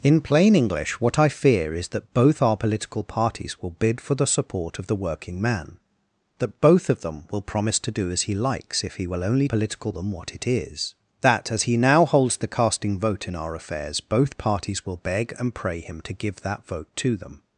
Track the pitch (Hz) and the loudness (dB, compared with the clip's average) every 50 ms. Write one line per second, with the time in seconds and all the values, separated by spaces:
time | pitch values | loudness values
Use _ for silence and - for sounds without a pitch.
0 | - 139 156 160 143 - 143 156 185 220 214 170 123 101 87 76 73 - - - | 6 4 4 4 4 2 4 6 6 6 6 6 4 2 0 -2 -2 -4 -4 0
1 | 117 120 - 151 151 151 - - - 143 120 92 80 78 80 87 90 - - 107 | 0 0 4 4 2 2 2 4 4 4 4 4 0 -2 -4 -4 -6 -4 -6 -8
2 | - _ _ 123 123 147 151 - 135 113 110 101 - 107 107 107 - - - 110 | -8 _ _ 4 6 6 6 4 2 2 2 2 0 0 0 -2 -4 -6 -8 -8
3 | 101 - - 113 113 113 - - - - - _ - 90 85 _ 110 110 117 123 | -8 -4 -2 0 0 0 -2 -4 -10 -10 -10 _ -10 -10 -4 _ 0 0 0 -2
4 | - - 135 131 143 - - - - _ - 95 82 85 - - 92 95 110 95 | -2 -4 0 0 0 0 0 -2 -2 _ -6 -6 -6 -6 -8 -10 -4 -4 -4 -2
5 | 95 85 78 - - - 90 90 104 120 117 95 73 - 87 - _ _ _ _ | -2 -4 -4 -6 -8 -10 -6 -2 -2 -2 -2 -2 -6 -10 -16 -20 _ _ _ _
6 | _ _ _ _ _ _ _ _ 127 104 - _ - 151 175 185 - - 127 - | _ _ _ _ _ _ _ _ -6 -6 -2 _ 6 8 8 8 4 0 -2 0
7 | - 82 78 73 82 - 104 104 - - - 107 104 110 104 - - 120 107 110 | -2 -8 -8 -8 -10 -6 -6 -6 -6 -2 -2 0 0 0 -2 -2 -4 -4 -4 -2
8 | 98 87 90 - - - 104 98 117 135 120 76 - _ - - - 92 - - | -2 -2 -2 -4 -2 -2 -2 -2 0 -2 -2 -4 -8 _ -6 -6 -6 -6 -6 -6
9 | 95 87 90 87 92 101 120 135 139 139 123 107 107 107 - _ - 110 101 85 | -6 -4 -4 -2 0 0 2 2 2 2 0 0 0 -2 -4 _ -8 -8 -6 -4
10 | 90 104 98 82 - - - - - 117 127 107 73 67 76 - - - _ _ | -6 -6 -6 -6 -10 -12 -12 -6 -4 -2 -2 -2 -4 -6 -8 -8 -10 -10 _ _
11 | _ _ _ _ - 131 117 101 - - 117 107 - 123 117 117 120 131 143 160 | _ _ _ _ 2 2 2 2 -2 -6 -4 -2 0 0 2 4 4 6 6 6
12 | 170 143 - 143 131 120 - - - 104 - - 117 110 - - - 104 101 90 | 6 6 4 4 4 2 0 -4 -6 -6 0 0 0 0 0 -2 -2 -4 -2 0
13 | 104 110 98 87 - - 90 82 80 82 82 80 - - 85 76 73 76 73 - | -2 -2 -2 -2 -6 -8 -6 -6 -6 -6 -8 -10 -8 -8 -8 -6 -6 -6 -8 -8
14 | _ _ 104 117 143 139 - - - 113 104 92 - - 98 - _ 101 90 87 | _ _ 2 2 2 0 -2 -4 -2 0 0 0 -2 -4 -6 -6 _ -8 -8 -6
15 | _ 92 92 104 117 - - - 123 123 113 - - 95 85 85 80 - 85 80 | _ -4 -2 -2 -2 -4 -6 -6 -6 -6 -6 -4 -6 -4 -6 -6 -10 -12 -14 -14
16 | - - 101 - - 104 92 - - 95 101 - _ - 98 80 - _ _ - | -10 -12 -10 -6 -6 -6 -6 -6 -6 -6 -6 -6 _ -10 -10 -10 -10 _ _ -4
17 | - 131 113 92 - 65 73 - _ _ _ | -2 -2 -2 -2 -6 -16 -18 -20 _ _ _